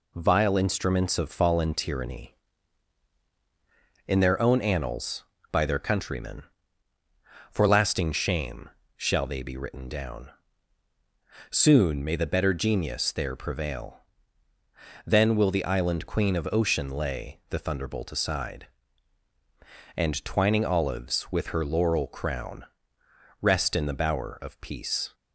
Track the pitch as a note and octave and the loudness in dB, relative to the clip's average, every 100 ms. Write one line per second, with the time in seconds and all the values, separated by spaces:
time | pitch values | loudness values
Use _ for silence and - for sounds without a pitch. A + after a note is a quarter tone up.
0 | _ F2 E2+ F2+ G#2+ F#2+ F#2 - F#2 F#2 | _ 0 4 6 6 4 2 0 2 2
1 | F#2 - D2+ - F2 E2+ D#2+ D#2 - C#2 | 2 0 -4 2 2 4 0 -2 -4 -6
2 | B1 A#1 - _ _ _ _ _ _ _ | -6 -10 -14 _ _ _ _ _ _ _
3 | _ _ _ _ _ _ _ _ _ _ | _ _ _ _ _ _ _ _ _ _
4 | - F#2+ F#2 F#2 A#2 B2+ G#2 F2+ C2 A#1 | 0 4 4 4 4 2 2 0 -2 -4
5 | - - _ _ _ D#2+ D2+ C#2+ - G#2 | -8 -10 _ _ _ -2 0 0 0 -2
6 | - B1+ G#1+ G#1 - _ _ _ _ _ | -2 -8 -8 -12 -16 _ _ _ _ _
7 | _ _ _ - - - G2+ G#2 G#2 - | _ _ _ -20 -10 2 4 6 4 0
8 | E2 C#2+ - F2 B1 A1 - _ _ _ | -2 -2 -2 -2 -2 -10 -16 _ _ _
9 | - F2+ C2+ C2+ C2 C2 C2+ C2 B1+ C#2+ | -2 -2 -2 -6 -6 -8 -8 -8 -8 -8
10 | B1+ A1+ C2+ _ _ _ _ _ _ _ | -8 -12 -16 _ _ _ _ _ _ _
11 | _ _ _ - - - D3+ C#3+ F2 D2 | _ _ _ -20 -8 2 6 8 6 0
12 | D2 D#2+ D#2+ F#2 F#2+ F2 A2 G#2 D2+ A#1+ | -2 -2 0 2 2 2 2 0 -2 -4
13 | - - C#2 B1+ - C#2 D2+ C2 G#1 - | -4 -4 -6 -6 -6 -4 -4 -6 -10 -18
14 | _ _ _ _ _ _ _ _ - - | _ _ _ _ _ _ _ _ -20 -18
15 | - G#2+ A2 G#2+ G2 F#2 - F#2+ F2 E2+ | 2 4 6 4 4 2 0 0 2 0
16 | - - G2+ F2+ D2+ A2 G#2+ - C#2 C#2 | -2 0 2 0 0 0 2 0 -2 -4
17 | D2 B1+ A1 - _ E2 - C#2+ C2 B1+ | -4 -4 -8 -16 _ -6 -4 -4 -4 -6
18 | - D2 - D2 A#1 - - _ _ _ | -6 -6 -4 -4 -6 -12 -20 _ _ _
19 | _ _ _ _ _ _ - - - - | _ _ _ _ _ _ -20 -20 -14 -2
20 | E2 D2+ - - G2 G#2+ F2 F2 C#2+ A#1+ | -2 -2 -2 0 2 2 2 0 0 -4
21 | A#1 - - F2 - E2 D2 E2 E2+ E2 | -6 -8 -2 -4 -2 -4 0 0 2 0
22 | C2+ - D#2+ B1+ A#1 G2+ - _ _ _ | -2 -6 -6 -4 -8 -12 -18 _ _ _
23 | _ _ _ _ G2+ F#2+ - F2 D2 C#2 | _ _ _ _ 2 2 2 0 -2 0
24 | D#2+ C#2+ A1 - C#2 _ - B1+ A1 - | 0 0 -4 -10 -14 _ -12 -10 -6 -6
25 | - _ _ | -6 _ _